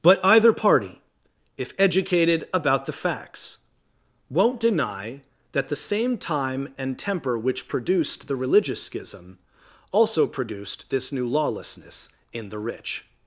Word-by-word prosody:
But 185 +4 +7
either 225 +4 +8
party, 125 - +1 0.6
if 130 -1 -6
educated 180 -3 +2
about 145 -7 +1
the - - -5
facts, - - -3 0.7
won't 225 - +1
deny 140 - -1 0.3
that 135 -1 -2
the 145 - -2
same 225 - +5
time 135 - -3
and 130 -1 -5
temper 150 - -2
which 125 +3 -2
produced 165 +4 -1
the 140 - -2
religious 130 +11 +2
schism 90 +1 -3 0.5
also 220 +2 +4
produced 110 -6 -6
this 130 +1 +1
new 125 -3 -3
lawlessness 150 +5 -2 0.2
in 110 -4 -9
the 105 - -8
rich. 115 +3 -5
140 Hz, 130 wpm, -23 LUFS, 125-190 Hz, 0.7 s, either